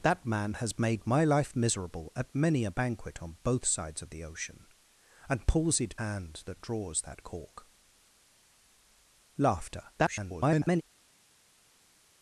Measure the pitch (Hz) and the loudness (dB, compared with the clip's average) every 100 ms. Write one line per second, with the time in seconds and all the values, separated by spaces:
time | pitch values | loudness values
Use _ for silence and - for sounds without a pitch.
0 | 175 170 120 110 104 104 117 - 113 110 | 4 2 0 0 -2 -2 -4 0 0 0
1 | 110 135 160 143 139 127 117 104 87 85 | 2 4 6 4 2 0 2 0 -4 -8
2 | 80 - 127 135 160 147 107 90 123 113 | -8 -8 -4 0 2 2 0 -2 -2 -2
3 | - - 85 80 123 127 - - 80 80 | -8 -10 -12 -4 0 2 2 0 -4 -10
4 | 76 80 80 78 - - - _ _ _ | -12 -10 -10 -10 -12 -12 -20 _ _ _
5 | _ - - 131 - 160 165 - 117 - | _ -20 -4 2 2 4 2 2 0 -4
6 | 110 101 87 78 - 87 - 113 95 78 | -4 -4 -8 -12 -12 -12 -6 -4 -4 -6
7 | - 67 - 87 69 - - _ _ _ | -8 -14 -12 -12 -12 -18 -20 _ _ _
8 | _ _ _ _ _ _ _ _ _ _ | _ _ _ _ _ _ _ _ _ _
9 | _ _ _ - 139 92 - - - - | _ _ _ 2 2 2 -4 -12 -14 0
10 | 160 - 95 87 135 156 165 170 - _ | 0 0 -8 0 4 4 4 0 -2 _
11 | _ _ _ _ _ _ _ _ _ _ | _ _ _ _ _ _ _ _ _ _
12 | _ _ | _ _